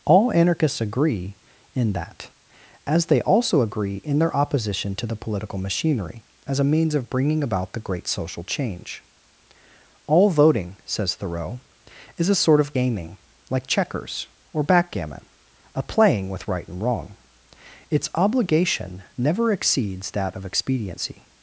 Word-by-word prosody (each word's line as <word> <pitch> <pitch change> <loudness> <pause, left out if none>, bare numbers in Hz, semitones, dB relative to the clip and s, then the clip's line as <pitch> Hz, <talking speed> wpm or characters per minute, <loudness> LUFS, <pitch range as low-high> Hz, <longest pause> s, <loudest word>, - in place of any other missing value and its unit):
All 195 +10 +6
Anarchists 170 -5 +3
agree 105 - -1 0.4
in 115 -5 +1
that, 100 - -9 0.6
as 165 +3 +3
they 150 -7 +4
also 195 - +4
agree 100 -3 -3
in 145 -1 0
their 165 +1 +2
opposition 110 -9 -1
to 120 - -4
the 115 0 -4
political 105 -3 -6
machinery 110 - -2 0.2
as 135 0 -1
a 140 +1 +3
means 160 0 +2
of 130 -5 -2
bringing 145 +4 +1
about 95 -7 -3
the - - -5
great 95 -5 -6
social 85 - -3
change. 105 - -5 1.0
"All 180 +7 +6
voting," 145 - +4
says 95 -4 -1
Thoreau, 90 +6 -6 0.6
"is 170 +2 +1
a 200 - +5
sort 160 -5 +6
of 145 0 0
gaming, 120 - -2 0.3
like - - -2
checkers, - - -2 0.2
or 150 - 0
backgammon, 145 - +1 0.5
a 135 - -2
playing 180 - +3
with 95 -1 -8
right 90 -4 -4
and 90 +3 -9
wrong; 115 -3 -3 0.7
its 150 - +1
obligation 170 - +1
never 175 - +1
exceeds 100 - 0
that 95 -2 -3
of 95 - -9
expediency. 100 0 -3
125 Hz, 145 wpm, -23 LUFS, 100-155 Hz, 1.0 s, All